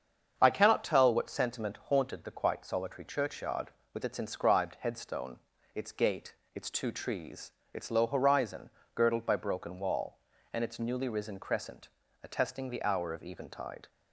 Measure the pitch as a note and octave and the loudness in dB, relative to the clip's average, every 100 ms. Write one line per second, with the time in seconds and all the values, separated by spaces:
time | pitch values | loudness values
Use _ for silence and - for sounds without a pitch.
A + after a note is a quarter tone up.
0 | _ _ _ _ B2+ - G#3 - - C#3 | _ _ _ _ 4 8 6 6 4 6
1 | B2+ A2+ - - B2 A#2+ A2 - - C#3 | 6 4 -2 0 -2 0 -6 -6 2 2
2 | B2 F2+ G#2 - G2 - - F#2+ F#2 - | 2 -6 -10 0 0 0 -4 -4 -4 -10
3 | E2 - C#3+ - E2+ B1+ - _ _ A2 | -8 -4 -4 -4 -4 -4 -6 _ _ -6
4 | A2+ - G#2+ - A#2 G2 F2 - B2 A2+ | -6 -6 -8 0 4 4 2 -4 -6 -6
5 | - D2+ B1+ A#1+ _ _ _ G#2+ G#2 - | -8 -6 -6 -12 _ _ _ -8 -8 0
6 | A2+ F#2+ - _ _ G#2 - - B2 A#2+ | 0 0 -10 _ _ -10 -6 -4 -4 -4
7 | - G2 D#2 - - _ _ - - A2+ | -4 -4 -6 -12 -14 _ _ -12 0 2
8 | A#2 C#3 C#3 C#3+ A2 D#2+ A1+ _ _ - | 2 4 4 4 0 -6 -14 _ _ 2
9 | A#2 A2+ A2 G2+ G2+ F#2 E2+ F#2 F#2+ D2 | 4 4 0 0 0 -2 -4 -4 -2 -2
10 | G1+ _ _ _ _ - A2+ - A#2 B2 | -4 _ _ _ _ -4 -4 -4 -4 -2
11 | C3 A2 G#2 G2 - A2 - B1+ - _ | -2 -2 -4 -10 -2 -2 -2 -14 -20 _
12 | _ _ - - B2 - C3 A#2+ G#2 F#2+ | _ _ -8 -2 -2 -2 -6 -2 0 0
13 | F2 E2 F2+ F2+ E2 - C2 G1+ - _ | -2 -6 -8 -10 -10 -10 -10 -10 -16 _
14 | _ | _